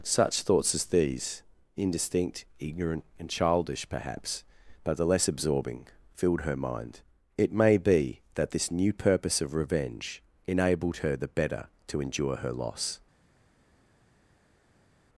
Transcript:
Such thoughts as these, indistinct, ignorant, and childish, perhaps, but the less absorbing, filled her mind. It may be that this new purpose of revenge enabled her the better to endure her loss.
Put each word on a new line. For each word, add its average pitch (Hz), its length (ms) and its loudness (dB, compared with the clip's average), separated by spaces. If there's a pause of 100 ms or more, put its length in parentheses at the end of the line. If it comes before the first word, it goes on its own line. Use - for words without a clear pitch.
Such - 380 2
thoughts 85 320 4
as 78 120 -2
these, 71 580 0 (320)
indistinct, 90 680 -2 (140)
ignorant, 80 440 -4 (160)
and 82 100 -10
childish, 85 600 0
perhaps, - 540 -8 (400)
but 80 140 0
the 82 80 0
less 90 220 4
absorbing, 69 600 -2 (280)
filled 87 260 2
her 76 160 -2
mind. 58 440 -6 (360)
It 104 160 2
may 107 240 6
be 85 440 2 (140)
that 76 160 0
this - 200 -2
new 95 220 2
purpose 92 480 2
of 73 140 -4
revenge 69 680 -4 (240)
enabled 90 500 2
her 73 180 -2
the 67 120 -6
better - 400 -2 (200)
to 73 140 -4
endure 69 360 -4
her 62 160 -6
loss. - 480 -8 (2250)